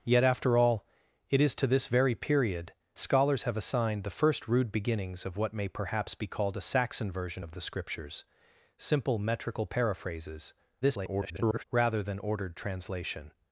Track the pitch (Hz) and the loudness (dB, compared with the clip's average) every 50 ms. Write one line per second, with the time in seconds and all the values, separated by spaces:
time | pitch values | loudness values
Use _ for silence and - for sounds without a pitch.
0 | _ 120 120 123 127 127 127 - - 131 120 120 120 120 117 104 _ _ _ _ | _ 4 4 6 6 4 2 2 2 4 6 6 6 4 4 0 _ _ _ _
1 | _ _ _ _ _ _ - 131 147 139 - - - 117 127 135 - - 117 123 | _ _ _ _ _ _ 2 4 4 4 4 0 2 2 4 2 2 4 4 4
2 | 135 131 117 - - - 147 143 127 107 90 85 85 - - _ _ _ _ - | 4 2 0 -2 0 0 2 2 2 2 0 -4 -6 -8 -14 _ _ _ _ -2
3 | - - 147 131 139 143 143 123 - 123 104 110 - - - 123 117 110 107 104 | 2 4 4 4 4 4 2 0 0 -2 -2 0 0 0 2 2 0 0 -2 -2
4 | 95 101 - - 156 156 147 - - - 117 127 127 110 98 107 101 120 113 107 | -4 -6 0 2 2 4 4 2 0 2 2 2 2 2 -2 -2 0 0 0 0
5 | 95 92 92 90 - 95 87 101 110 104 - 107 101 98 _ - 101 - - 110 | -2 -4 -6 -4 -6 -4 -2 -2 -4 -2 -2 -4 -4 -4 _ -4 -4 -2 -2 -2
6 | 104 - - _ 104 - - - 104 101 95 101 - - - 127 123 - - - | -2 -4 -6 _ -8 -6 -2 -2 -2 -2 -2 -2 -2 2 2 2 2 2 -2 -2
7 | 113 98 85 92 90 87 - - 85 78 80 90 - - - 92 82 - - - | -2 -2 -2 -4 -6 -6 -6 -8 -10 -10 -8 -6 -6 -4 -4 -6 -6 -6 -8 -8
8 | 76 73 - - - _ _ _ _ _ _ _ _ _ _ - - - 151 143 | -8 -8 -10 -10 -12 _ _ _ _ _ _ _ _ _ _ -6 0 0 0 0
9 | - 143 120 104 101 107 117 - - - - - 107 - - 123 123 110 95 - | 2 0 0 0 0 -2 -2 -2 -4 -6 -4 -4 -4 -2 0 0 0 0 -2 -2
10 | - 92 82 82 82 82 80 80 - - - _ _ _ _ _ 123 139 - 101 | -6 -8 -6 -6 -8 -8 -8 -8 -8 -10 -10 _ _ _ _ _ 0 0 0 0
11 | 95 - 98 98 98 - 85 - 113 110 107 113 - _ - 120 120 117 110 107 | -4 -2 -2 -2 -2 -2 -2 0 2 2 2 0 -4 _ 0 2 2 2 2 0
12 | 98 101 98 101 - 107 107 101 98 90 85 - - 101 95 92 - - 95 90 | -2 -2 -4 -4 -2 -4 -2 -2 -4 -6 -8 -6 -6 -4 -4 -4 -4 -4 -4 -4
13 | 80 - - 80 73 76 _ _ _ _ | -4 -6 -6 -8 -10 -14 _ _ _ _